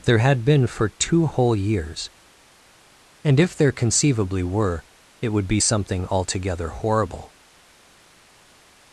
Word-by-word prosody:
There 120 Hz, -2 st, +4 dB
had 130 Hz, +1 st, +3 dB
been 140 Hz, -2 st, +4 dB
for 110 Hz, -1 st, -2 dB
two 165 Hz, -, +1 dB
whole 125 Hz, -4 st, +1 dB
years. 100 Hz, -6 st, -4 dB, 1.1 s
And 145 Hz, -2 st, +4 dB
if 175 Hz, +2 st, +3 dB
there 150 Hz, -4 st, +3 dB
conceivably 110 Hz, -6 st, +1 dB
were, 90 Hz, -3 st, -2 dB, 0.4 s
it 120 Hz, -, -2 dB
would 105 Hz, -3 st, -2 dB
be 105 Hz, +1 st, +1 dB
something 100 Hz, -3 st, +1 dB
altogether 95 Hz, -3 st, -3 dB
horrible. 110 Hz, 0 st, -3 dB
110 Hz, 120 wpm, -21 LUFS, 95-125 Hz, 1.1 s, There